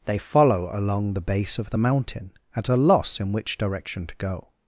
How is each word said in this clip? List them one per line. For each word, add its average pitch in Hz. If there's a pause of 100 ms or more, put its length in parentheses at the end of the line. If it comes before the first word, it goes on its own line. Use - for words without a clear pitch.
They 104
follow 104
along 101
the 95
base 98
of 107
the -
mountain, 113 (240)
at 117
a 127
loss 151
in 98
which -
direction 95
to -
go. 95 (180)